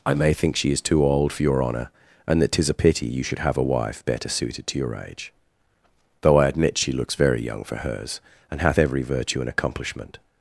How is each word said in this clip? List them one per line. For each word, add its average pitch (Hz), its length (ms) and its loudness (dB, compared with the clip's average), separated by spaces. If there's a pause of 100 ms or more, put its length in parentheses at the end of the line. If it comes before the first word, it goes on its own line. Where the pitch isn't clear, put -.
"I 69 80 0
may 76 200 2
think 76 220 0
she - 160 0
is 69 100 -2
too 78 220 2
old 71 280 2
for - 120 -4
your 67 200 2
honour, 60 280 -4 (340)
and 82 160 4
that - 120 2
'tis 76 160 2
a 76 40 0
pity 80 320 4
you 62 180 -4
should - 160 -6
have 67 180 0
a 65 60 0
wife 60 400 -2
better - 260 -4
suited - 380 -6
to - 120 -4
your 60 160 -4
age, 50 380 -16 (880)
though 73 160 8
I 71 100 6
admit 71 300 0
she - 140 -2
looks 64 240 -4
very 64 260 2
young 53 220 -8
for 57 140 -8
hers, 55 440 -8 (280)
and 71 120 -6
hath 78 180 4
every 67 260 2
virtue 65 380 -4
and 62 80 -4
accomplishment." - 680 -6 (220)